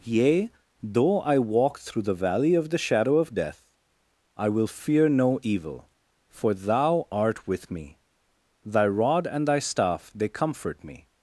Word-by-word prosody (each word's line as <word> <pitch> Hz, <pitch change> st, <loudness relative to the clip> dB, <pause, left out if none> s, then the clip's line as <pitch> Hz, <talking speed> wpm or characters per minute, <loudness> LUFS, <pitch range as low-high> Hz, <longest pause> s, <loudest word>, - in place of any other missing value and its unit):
Yea, 140 Hz, -, +2 dB, 0.3 s
though 120 Hz, -, +2 dB
I 145 Hz, -1 st, +2 dB
walk 125 Hz, +3 st, +2 dB
through 115 Hz, -, -6 dB
the 100 Hz, -4 st, -3 dB
valley 125 Hz, -, +2 dB
of 165 Hz, -2 st, -1 dB
the 170 Hz, -, 0 dB
shadow 130 Hz, +5 st, +2 dB
of 165 Hz, 0 st, 0 dB
death, -, -, -5 dB, 0.7 s
I 105 Hz, -, -2 dB
will 110 Hz, +1 st, +1 dB
fear 155 Hz, +7 st, +2 dB
no 130 Hz, -2 st, +2 dB
evil: 100 Hz, -7 st, -5 dB, 0.4 s
for 110 Hz, -, -1 dB
thou 115 Hz, -, +1 dB
art 105 Hz, 0 st, -2 dB
with 95 Hz, -1 st, -5 dB
me; 80 Hz, -4 st, -12 dB, 0.7 s
Thy 105 Hz, -1 st, +2 dB
rod 115 Hz, -, +1 dB
and 150 Hz, +1 st, -3 dB
thy 145 Hz, -1 st, +2 dB
staff 135 Hz, -, -1 dB
they 105 Hz, 0 st, -2 dB
comfort 155 Hz, -2 st, -5 dB
me. -, -, -18 dB
115 Hz, 160 wpm, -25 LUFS, 105-150 Hz, 0.7 s, Yea